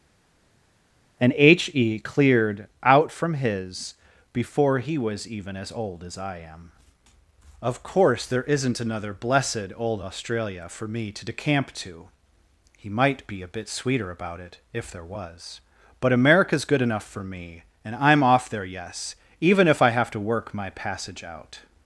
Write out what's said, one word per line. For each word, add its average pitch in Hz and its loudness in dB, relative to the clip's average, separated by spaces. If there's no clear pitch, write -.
And 123 6
H 156 8
E 110 2
cleared 110 2
out 139 6
from 165 -4
his 101 -4
before 135 2
he 139 -4
was 107 -4
even 101 -10
as 95 -10
old 95 -10
as 87 -14
I 95 -10
am. 82 -20
Of 120 -4
course 147 2
there 127 -4
isn't 131 0
another 110 -6
blessed 117 -2
old 113 -4
Australia 98 -6
for - -12
me 107 -6
to - -16
decamp 139 -2
to; 82 -16
he - -16
might 131 0
be 98 -12
a 90 -14
bit 107 -10
sweeter 120 -4
about 87 -12
it, 90 -20
if 117 -10
there 85 -14
was. 85 -14
But 127 4
America's 147 4
good 139 2
enough 110 -2
for - -14
me, 87 -14
and 110 -10
I'm 143 4
off 127 4
there 104 -8
yes, 90 -12
even 190 6
if 151 4
I 127 8
have 117 0
to 110 -6
work 107 -4
my 101 -8
passage 95 -10
out!" 82 -16